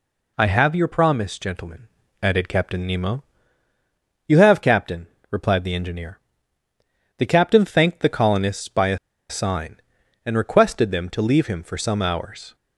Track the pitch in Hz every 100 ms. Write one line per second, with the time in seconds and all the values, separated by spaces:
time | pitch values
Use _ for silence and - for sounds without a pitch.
0 | _ _ _ - 107 104 147 170 165 -
1 | 160 135 98 - 98 92 87 - - _
2 | _ _ 98 92 90 95 - 90 92 92
3 | 90 127 _ _ _ _ _ _ _ _
4 | _ _ - 156 208 202 135 107 - 87
5 | 85 _ _ 101 - 95 90 90 90 87
6 | 82 - _ _ _ _ _ _ _ _
7 | _ _ 127 170 175 220 190 - 170 -
8 | 156 - 110 101 98 - - - 95 95
9 | _ _ _ - 101 90 80 - _ _
10 | _ _ 117 113 107 - 220 - 110 90
11 | 87 - 110 147 151 87 - 87 - 104
12 | 90 85 - - - _ _